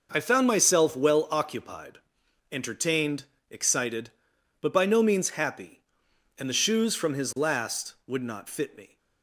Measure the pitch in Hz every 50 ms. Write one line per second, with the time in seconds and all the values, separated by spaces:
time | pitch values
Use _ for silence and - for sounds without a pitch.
0 | _ _ - 156 - - 240 262 262 247 226 180 - - 185 165 160 147 123 131
1 | 139 151 151 151 156 - 156 151 147 - - 113 - - 98 80 76 - _ -
2 | _ _ _ _ _ _ _ _ _ _ - 135 127 120 107 - - 165 160 160
3 | 151 147 147 135 - _ _ _ _ _ - - - - - 135 123 117 113 113
4 | 120 - _ _ _ _ _ _ _ _ _ _ - 151 151 185 185 202 220 226
5 | 220 220 202 185 175 - - - 151 135 - - 92 82 - _ _ _ _ _
6 | _ _ _ _ _ _ _ - 139 131 127 - - 202 220 226 226 226 - -
7 | - 160 135 139 135 117 - 131 151 156 147 123 113 107 - - - - - _
8 | _ - 127 131 123 117 110 101 - - - - 143 - - - 98 _ _ _
9 | _ _ _ _